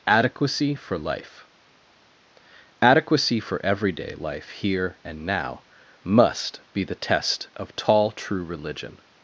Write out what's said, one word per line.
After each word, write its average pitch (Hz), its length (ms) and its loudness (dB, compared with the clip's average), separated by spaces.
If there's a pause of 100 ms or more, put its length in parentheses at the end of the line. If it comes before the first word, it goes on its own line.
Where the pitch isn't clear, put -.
Adequacy 131 640 2
for 101 260 -6
life, - 480 -8 (1300)
adequacy 131 580 4
for - 260 -4
everyday 98 520 -2
life 76 340 -8
here 92 540 -2
and 80 220 -10
now, 78 380 -4 (380)
must 101 600 2 (100)
be 98 120 -4
the 82 100 -6
test - 640 -2
of - 180 -12
tall 107 340 2
true 95 320 -6
religion. 73 560 -10 (260)